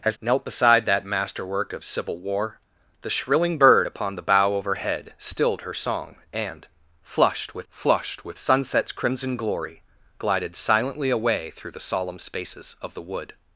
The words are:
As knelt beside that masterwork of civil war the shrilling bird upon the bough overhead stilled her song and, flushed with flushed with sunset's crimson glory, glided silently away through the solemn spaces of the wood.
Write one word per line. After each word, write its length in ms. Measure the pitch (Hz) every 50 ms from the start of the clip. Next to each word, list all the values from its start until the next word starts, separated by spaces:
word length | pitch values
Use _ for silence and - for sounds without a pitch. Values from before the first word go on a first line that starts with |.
| -
As 120 | 113 107 -
knelt 240 | 107 113 127 135 -
beside 400 | 123 - - 131 120 117 117 110
that 200 | 107 98 101 98
masterwork 680 | 98 101 98 98 98 - - 95 92 98 98 101 -
of 120 | 92 80 -
civil 340 | - - - 95 95 87 87
war 400 | 90 98 98 101 107 110 - _ _ _ _ _ _ _ _ _
the 80 | - 113
shrilling 460 | - - - 131 135 160 170 170 170
bird 300 | 143 135 131 120 101 87
upon 300 | - _ - 110 98 98
the 80 | 90
bough 320 | 85 - 98 98 98 101 101
overhead 580 | 101 95 98 98 - - 107 90 76 76 - - _
stilled 440 | - - - - 147 123 101 92
her 120 | - 92 87
song 420 | - - 127 113 92 76 80 82 - _ _
and, 340 | - 110 110 95 80 78 - _ _ _ _ _ _ _
flushed 500 | _ - - - 135 - - - - - -
with 140 | 92 90 _
flushed 540 | _ - - 147 113 90 - - - - -
with 160 | 87 82 -
sunset's 540 | - - 131 135 135 - - 117 - -
crimson 440 | - - - 123 131 127 - 131 127
glory, 460 | 120 113 107 95 87 82 - 85 - _ _ _ _ _ _ _ _
glided 360 | - 107 98 95 90 87 87
silently 560 | - - - 110 110 120 135 - - 127 131
away 400 | 127 113 110 117 110 90 80 80
through 200 | - - - 87
the 80 | 80 -
solemn 400 | - - 107 95 92 92 90 87
spaces 560 | - - - 92 90 - - 85 82 - - _
of 120 | - 90 -
the 80 | 90
wood. 320 | 85 87 95 87 76 - - _ _ _ _